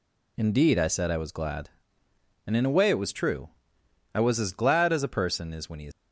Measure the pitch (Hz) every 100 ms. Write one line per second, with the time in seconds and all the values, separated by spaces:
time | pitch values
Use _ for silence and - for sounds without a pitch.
0 | _ _ _ - 107 107 160 95 82 -
1 | 85 82 78 - 78 73 71 _ _ _
2 | _ _ _ _ - 113 131 151 208 120
3 | 98 - 165 73 - _ _ _ _ _
4 | _ 107 117 117 101 - 120 160 170 160
5 | 135 - 90 - 82 80 78 78 73 -
6 | _